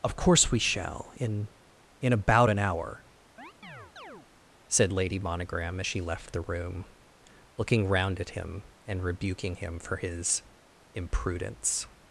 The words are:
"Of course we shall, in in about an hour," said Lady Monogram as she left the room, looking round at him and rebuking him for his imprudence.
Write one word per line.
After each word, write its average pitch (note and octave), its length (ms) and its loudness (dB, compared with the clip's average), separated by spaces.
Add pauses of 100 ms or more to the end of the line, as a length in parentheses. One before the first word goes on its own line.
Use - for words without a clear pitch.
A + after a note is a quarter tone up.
"Of - 120 -2
course - 360 6
we A#2+ 80 2
shall, - 580 -2
in G#2+ 320 -2 (520)
in B2+ 120 4
about A2+ 380 8
an G2+ 100 4
hour," F2+ 440 -2 (1700)
said G2 240 4
Lady F#2 260 0
Monogram F2 640 -4
as - 80 -4
she F#2+ 160 -4
left E2 320 -6
the E2+ 80 -2
room, F2 420 -6 (720)
looking A2 320 2
round F#2+ 320 2
at F2 100 -6
him E2+ 340 -8 (220)
and F#2+ 160 -4
rebuking F2+ 540 -2
him E2+ 240 -8
for - 160 -6
his F2 460 -2 (520)
imprudence. - 920 -2 (240)